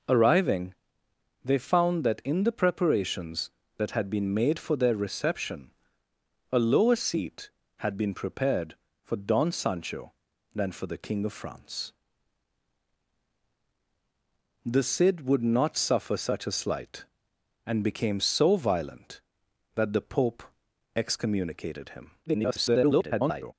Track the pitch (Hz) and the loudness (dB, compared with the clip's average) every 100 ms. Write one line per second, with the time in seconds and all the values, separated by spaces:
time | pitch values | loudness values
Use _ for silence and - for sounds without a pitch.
0 | - 120 113 175 170 92 90 - _ _ | 4 6 6 6 2 0 -4 -10 _ _
1 | _ _ _ _ 123 135 - 180 175 175 | _ _ _ _ 0 0 2 2 2 2
2 | 123 110 131 175 202 - 185 - 175 113 | 0 0 -2 0 0 2 0 2 2 2
3 | 92 - 82 82 - _ _ - 107 120 | 0 -6 -8 -8 -10 _ _ -6 -2 -2
4 | 101 104 98 104 123 - - 143 123 107 | -2 0 0 2 2 0 -2 2 2 2
5 | 101 - 151 - - 80 64 _ _ _ | -2 -2 -4 -4 -8 -8 -12 _ _ _
6 | _ _ _ _ _ 127 113 143 226 233 | _ _ _ _ _ 0 4 4 4 2
7 | - 113 87 - - _ _ _ 107 98 | 0 -4 -6 -10 -20 _ _ _ -6 -2
8 | 104 95 92 - 135 104 80 - _ _ | -2 -2 -6 -2 0 0 -4 -12 _ _
9 | _ 107 101 110 165 - 117 90 - 71 | _ -6 2 2 2 0 -2 -4 -6 -10
10 | 62 _ _ _ _ 104 98 - 90 85 | -10 _ _ _ _ -4 -4 -4 -8 -8
11 | - 104 104 - 85 57 - - - _ | -4 -2 -2 -6 -12 -12 -14 -12 -12 _
12 | _ _ _ _ _ _ _ _ _ _ | _ _ _ _ _ _ _ _ _ _
13 | _ _ _ _ _ _ _ _ _ _ | _ _ _ _ _ _ _ _ _ _
14 | _ _ _ _ _ _ 120 123 127 - | _ _ _ _ _ _ 0 0 0 2
15 | 180 175 131 135 117 117 151 - - 117 | 2 2 0 2 2 2 2 -2 0 0
16 | - 104 - 101 - - 104 71 - - | 0 -4 -2 -4 -4 -4 -4 -4 -6 -18
17 | - _ _ _ _ _ - 113 104 - | -20 _ _ _ _ _ -4 -2 -2 -2
18 | 113 101 - - 156 202 117 90 71 62 | -2 -2 -2 2 4 4 2 0 -4 -12
19 | _ - _ _ _ _ _ - 107 104 | _ -20 _ _ _ _ _ -2 0 0
20 | - - 123 - - _ _ _ _ - | -2 0 0 -2 -20 _ _ _ _ -4
21 | - - 113 101 87 78 85 73 69 64 | -4 -2 0 0 -2 -6 -8 -8 -12 -16
22 | 76 _ - - - - - 120 143 135 | -18 _ -4 0 0 -2 2 4 6 4
23 | - 110 131 147 123 | 2 0 0 -2 -6